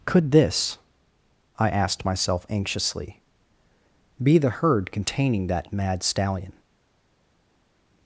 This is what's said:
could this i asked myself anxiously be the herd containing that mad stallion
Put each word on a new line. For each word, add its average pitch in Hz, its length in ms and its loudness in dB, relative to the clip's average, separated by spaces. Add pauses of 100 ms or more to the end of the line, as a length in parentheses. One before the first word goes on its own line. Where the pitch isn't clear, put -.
could 160 260 2
this 131 460 2 (800)
i 110 100 2
asked 98 360 -2
myself 95 440 -2
anxiously - 720 -6 (1000)
be 143 160 6
the 143 120 4
herd 113 420 0
containing 104 560 -2
that 87 240 -4
mad 95 320 -2
stallion 95 500 -4 (1500)